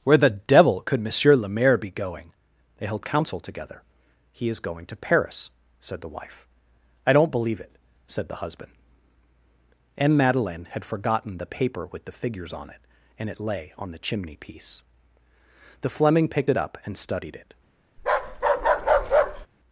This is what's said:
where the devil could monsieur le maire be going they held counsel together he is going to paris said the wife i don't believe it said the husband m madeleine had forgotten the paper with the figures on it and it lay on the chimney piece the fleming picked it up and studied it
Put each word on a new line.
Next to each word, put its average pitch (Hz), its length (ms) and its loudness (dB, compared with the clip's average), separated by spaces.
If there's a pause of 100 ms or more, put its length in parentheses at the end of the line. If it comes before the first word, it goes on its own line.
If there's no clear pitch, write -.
where 147 140 6
the 131 140 6
devil 123 500 6
could - 180 -2
monsieur 110 360 6
le 110 120 -2
maire 117 300 2
be 95 140 -8
going 87 400 -8 (480)
they 113 80 -6
held 104 180 -6
counsel 147 340 0
together - 440 -14 (480)
he 117 180 -4
is 113 100 -2
going 85 280 -8
to - 80 -12
paris - 560 -2 (280)
said - 220 -10
the 82 80 -12
wife - 380 -16 (580)
i 135 80 4
don't 151 180 6
believe 113 280 -2
it - 180 -20 (300)
said 90 200 -6
the - 100 -12
husband - 340 -12 (1300)
m 147 180 4
madeleine 120 480 0
had - 180 -10
forgotten 110 540 -4
the 87 80 -8
paper 123 400 -4
with - 200 -14
the - 60 -12
figures 95 400 -8
on 71 200 -12
it - 100 -20 (380)
and 110 100 -6
it 95 100 -12
lay 98 380 -6
on 95 140 -10
the 82 80 -14
chimney 95 380 -6
piece - 440 -14 (1000)
the 135 80 -4
fleming 156 380 4
picked 139 240 0
it 127 80 2
up - 280 -4
and 104 120 -4
studied - 380 -2
it - 200 -20 (2250)